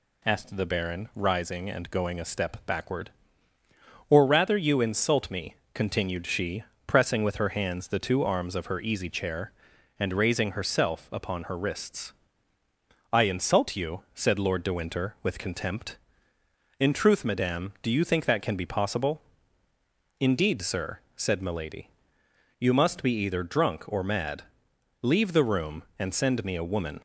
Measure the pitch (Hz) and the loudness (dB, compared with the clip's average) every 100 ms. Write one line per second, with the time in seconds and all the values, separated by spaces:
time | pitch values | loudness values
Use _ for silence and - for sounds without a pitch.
0 | _ _ 113 104 - 98 90 87 85 87 | _ _ 0 0 -2 -4 -2 -2 -2 -6
1 | 110 - 98 90 87 90 95 92 85 95 | -8 -2 0 0 -2 -6 -6 -6 -4 -2
2 | 87 87 82 - 85 - - 85 - 90 | -2 -4 -6 -4 -4 -4 -6 -6 -4 -8
3 | - _ _ _ _ _ _ _ - - | -8 _ _ _ _ _ _ _ -20 -20
4 | _ 147 135 151 185 208 151 139 113 107 | _ 6 8 4 4 2 2 2 2 0
5 | - 143 - 92 78 - _ - 107 - | 2 2 2 -8 -8 -16 _ -2 0 2
6 | 95 90 87 - 87 92 - _ - 135 | 0 -2 -4 -2 -2 -4 -10 _ 4 4
7 | 123 113 107 - 104 104 95 90 - 98 | 4 2 0 0 -2 0 -2 -2 -2 -4
8 | - 131 117 92 90 90 - 92 110 104 | 2 0 2 0 -2 -4 -4 -4 -2 -4
9 | 90 - 87 80 101 _ _ _ _ _ | -4 -4 -4 -6 -8 _ _ _ _ _
10 | 98 92 113 120 107 101 95 - 104 80 | 0 2 2 2 0 -2 -2 0 0 -2
11 | - - - 87 85 87 98 - - - | -8 -10 -6 -6 -6 -4 -4 -4 -10 -14
12 | - _ _ _ _ _ _ _ _ _ | -14 _ _ _ _ _ _ _ _ _
13 | _ 117 107 90 - 190 277 - 78 87 | _ 4 4 2 4 4 4 -4 -6 -8
14 | _ - - 101 98 92 90 87 82 87 | _ -2 0 2 2 0 -2 -4 -4 -6
15 | 95 - 92 - 92 82 92 101 - - | -6 -4 -4 -4 -8 -6 -4 -6 -10 -16
16 | _ _ _ _ _ _ _ _ 139 143 | _ _ _ _ _ _ _ _ 0 4
17 | 214 202 113 98 90 85 95 - 117 127 | 4 4 0 -2 -2 -2 -6 -6 -2 0
18 | 170 165 147 110 - 98 110 - 101 120 | 2 0 2 0 0 -4 -2 -2 0 0
19 | 135 156 _ _ _ _ _ _ _ _ | -2 -4 _ _ _ _ _ _ _ _
20 | _ _ 131 131 202 123 - 90 78 85 | _ _ 2 4 2 0 -4 -4 -6 -10
21 | _ - - 98 95 82 78 - - _ | _ -6 -2 0 -2 -4 -6 -12 -16 _
22 | _ _ _ _ _ _ 123 127 170 - | _ _ _ _ _ _ 2 4 2 2
23 | 131 113 101 90 87 151 156 78 - 104 | -2 0 -2 -2 -2 0 0 -2 -6 -4
24 | 92 104 76 71 - _ _ _ _ _ | -2 -2 -4 -8 -14 _ _ _ _ _
25 | 120 180 208 165 120 95 78 78 - - | 0 2 4 2 4 0 -2 -10 -14 -6
26 | 95 - 135 127 95 90 85 104 80 71 | -4 0 0 0 -2 -4 -2 -2 -4 -8